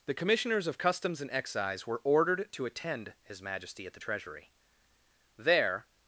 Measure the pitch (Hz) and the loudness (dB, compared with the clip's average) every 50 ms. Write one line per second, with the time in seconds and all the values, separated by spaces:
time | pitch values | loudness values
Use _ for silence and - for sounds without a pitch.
0 | _ - 131 - 170 185 220 220 - 240 226 208 170 165 139 - - 180 180 - | _ -4 -4 -2 2 2 2 2 2 0 0 0 0 -2 -4 2 2 2 2 2
1 | - 180 170 135 143 - 123 131 131 - - 110 98 98 95 98 - 117 113 - | -2 -2 -2 -4 -6 -2 -2 -4 -4 -2 -2 -2 0 0 -2 -4 -4 -4 -4 -2
2 | _ 139 147 156 160 170 185 180 202 - - - 131 117 _ - - 165 151 117 | _ 6 6 6 6 4 2 -2 -2 -8 -6 -6 -6 -6 _ -6 -4 -4 -4 -4
3 | 104 - - _ _ - 104 92 95 98 95 95 90 - - - 95 90 - - | -6 -12 -14 _ _ -16 -16 -10 -8 -6 -6 -6 -8 -10 -12 -12 -12 -12 -12 -10
4 | - - 107 101 - - 76 80 - _ _ _ _ _ _ _ _ _ _ _ | -6 -6 -6 -6 -6 -10 -14 -14 -18 _ _ _ _ _ _ _ _ _ _ _
5 | _ _ _ _ _ _ _ - 110 151 175 160 120 95 90 104 - _ _ _ | _ _ _ _ _ _ _ 0 4 6 6 6 6 4 0 -2 -6 _ _ _
6 | _ | _